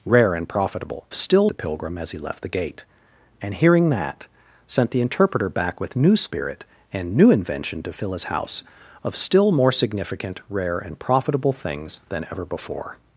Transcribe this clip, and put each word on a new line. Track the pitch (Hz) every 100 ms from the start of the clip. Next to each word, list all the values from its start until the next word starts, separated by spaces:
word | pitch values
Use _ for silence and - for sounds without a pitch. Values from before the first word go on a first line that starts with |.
'Rare | - 120 107
and | 85 85
profitable,' | 101 95 - 78 69 _
still | - - 190 208
the |
pilgrim | - 85 78 82 87
as | 80
he | 80
left | 73 -
the | 90
gate; | 95 80 - - _ _ _ _ _
and | 101
hearing | 104 165 170 170
that | 113 71 - - _ _ _ -
sent | - 117
the | 123
Interpreter | 120 - 190 117 95
back | - 90 -
with | 90
new | 123 156
spirit | 214 - 73 69 67 - _ _
and | 98 87 107
new | 226
invention | 135 90 71 - 80
to | 78
fill | 82 101
his | 92
house | - 80 - - - _ - -
of | -
still | - - 190 208
more | 156 131
significant, | 127 117 104 95 95 98 92 -
rare, | 101 90 87
and | 85 73
profitable | - 131 - 143 139
things | 135 85 73 78 - _
than | 82 80
ever | 90
before. | 85 85 - 71 - - _